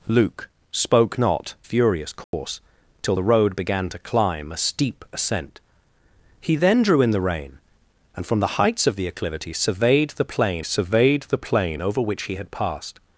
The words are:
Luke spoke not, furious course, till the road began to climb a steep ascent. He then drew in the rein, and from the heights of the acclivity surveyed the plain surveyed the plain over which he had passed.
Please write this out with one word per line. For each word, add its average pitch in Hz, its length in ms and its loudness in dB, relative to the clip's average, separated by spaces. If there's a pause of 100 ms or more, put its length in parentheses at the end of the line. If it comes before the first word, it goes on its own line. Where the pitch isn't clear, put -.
Luke 113 420 2 (220)
spoke - 480 2
not, 101 420 0
furious 107 520 0
course, - 480 -10 (400)
till 98 160 0
the 92 100 -2
road 107 300 4
began 95 360 -2
to 90 80 -12
climb 82 540 -2
a 82 60 -8
steep - 540 -4
ascent. - 480 -6 (800)
He 160 160 0
then 190 260 4
drew 185 180 4
in 117 120 4
the 101 100 2
rein, 78 380 -4 (560)
and 90 100 -8
from 110 140 0
the - 180 0
heights - 280 2
of 107 100 2
the 95 100 -4
acclivity 80 480 -6
surveyed 120 560 2
the - 140 -6
plain 92 420 -2
surveyed 117 580 2
the - 140 -2
plain 87 440 0
over 101 200 -2
which 104 240 -4
he 95 120 -6
had - 140 -10
passed. - 500 -6 (180)